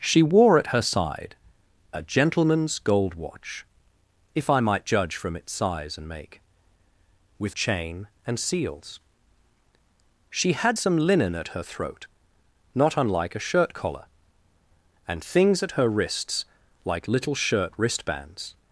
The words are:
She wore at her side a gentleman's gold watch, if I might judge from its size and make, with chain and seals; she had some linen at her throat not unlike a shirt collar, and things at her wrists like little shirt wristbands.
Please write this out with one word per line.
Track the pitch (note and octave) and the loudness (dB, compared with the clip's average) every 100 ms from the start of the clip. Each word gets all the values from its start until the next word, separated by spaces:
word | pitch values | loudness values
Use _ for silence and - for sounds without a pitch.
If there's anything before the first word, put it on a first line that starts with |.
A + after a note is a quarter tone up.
She | - E3 | 4 4
wore | D#3 G3 A#3 D#3 | 6 8 8 6
at | - | 4
her | A#2+ | 0
side | - G2 D#2+ - - - - _ _ _ _ | 0 -2 -2 -6 -12 -18 -20 _ _ _ _
a | E2 | -12
gentleman's | D2+ B2+ D#3 E3+ D#3+ D#3+ D#3 - | -2 2 2 2 2 2 0 -4
gold | - G2+ F#2+ | 2 2 0
watch, | E2+ D#2 - - - - _ _ _ _ _ _ | -6 -12 -12 -14 -14 -16 _ _ _ _ _ _
if | D#3 D3+ | -4 2
I | C3+ | 2
might | A2 G2 | 4 0
judge | - G#2+ F2 | 2 0 2
from | - F2+ | -4 -6
its | E2 - | -8 -10
size | - G2+ E2+ D2+ | -4 -2 -4 -8
and | - D#2 | -12 -10
make, | D#2+ - - _ _ _ _ _ _ _ _ _ _ | -12 -14 -20 _ _ _ _ _ _ _ _ _ _
with | G#2 | -6
chain | - - F#2 E2 F2 G2+ _ - | -2 -2 -2 -4 -10 -14 _ -6
and | A#2+ | -4
seals; | - F#3 A2+ C#2+ - - _ _ _ _ _ _ _ _ _ _ _ _ _ | -2 -2 -4 -6 -16 -20 _ _ _ _ _ _ _ _ _ _ _ _ _
she | - F#3 | -2 0
had | - A#3 A3+ | 2 0 0
some | G3 E3 | 2 2
linen | D#3 G3 F#2+ | 4 4 2
at | E2+ D#2 F2+ | -2 -6 -8
her | |
throat | D#2+ - D#2+ - - _ _ _ _ _ _ B2 | -10 -8 -8 -8 -20 _ _ _ _ _ _ 2
not | D3+ D3+ | 2 2
unlike | A#2+ F2+ F2 | 0 0 -2
a | A2 - | -6 0
shirt | F3+ E3 | 0 0
collar, | - F2 C#2 - _ _ _ _ _ _ _ _ _ - | -2 -6 -8 -16 _ _ _ _ _ _ _ _ _ -10
and | E2+ | -8
things | - F3 G3 F#3 | 0 4 4 2
at | F#3+ | -2
her | - A#2+ | 0 2
wrists | G#2 E2 - - - - _ _ _ - | 2 -2 -4 -6 -8 -8 _ _ _ -6
like | E2+ - | -6 -2
little | B2 D3+ | -2 -2
shirt | C#3+ - A2 F2 - | -4 0 0 0 -2
wristbands. | A#2 - - C#2+ C#2+ F2 - - _ | -2 -2 -6 -6 -10 -16 -16 -18 _